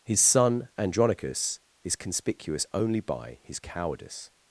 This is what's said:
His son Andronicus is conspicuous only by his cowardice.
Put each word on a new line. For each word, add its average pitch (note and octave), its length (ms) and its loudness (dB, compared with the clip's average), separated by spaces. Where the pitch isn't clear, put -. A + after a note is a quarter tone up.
His G#2+ 160 0
son B2 500 4
Andronicus G2 800 0
is - 120 -2
conspicuous - 760 -4
only A2+ 280 0
by A#1+ 420 -6
his - 160 -12
cowardice. - 720 -8